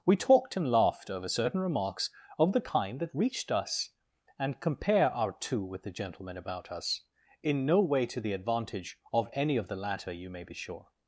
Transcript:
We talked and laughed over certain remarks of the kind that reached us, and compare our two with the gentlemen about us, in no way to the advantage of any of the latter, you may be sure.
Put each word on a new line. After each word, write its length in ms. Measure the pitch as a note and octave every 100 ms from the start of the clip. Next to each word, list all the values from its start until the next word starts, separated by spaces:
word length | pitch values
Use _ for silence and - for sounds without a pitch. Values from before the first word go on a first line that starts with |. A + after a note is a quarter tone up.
We 100 | -
talked 420 | G3 - C4 - F#3+
and 140 | C#3+
laughed 380 | A#2 F#2+ - -
over 180 | F#2+ F#2
certain 320 | - A2+ F#3
remarks 500 | F#3 C3 G2 - - - - -
of 140 | E3+
the 80 | B3
kind 380 | B3 - G2 B2+
that 140 | E3
reached 380 | C3+ B3 - -
us, 400 | A2 - - - _ _ _ _ -
and 200 | C#3 -
compare 520 | E3 D3 - G#3 C#3+
our 220 | A#2+ A2 -
two 240 | - A#2
with 200 | F#2+ F#2
the 80 | G2+
gentlemen 460 | F2 G2 - F#2 F2+
about 340 | F2+ F#2 -
us, 300 | F2 - - _ _ _ _
in 220 | D#3 C#3+
no 140 | C3 F#3
way 260 | F3 C#3 A#2+
to 140 | A#2+
the 120 | G#2+
advantage 680 | F#2+ G2+ A#2 A2+ G2+ F2+ - _
of 160 | A#2 G#2+
any 240 | C#3 D3+ C3
of 100 | G2
the 80 |
latter, 380 | F#2+ G2+ G2 -
you 160 | F2 F#2
may 140 | F2+
be 120 | F2
sure. 340 | F2 - E2+ - _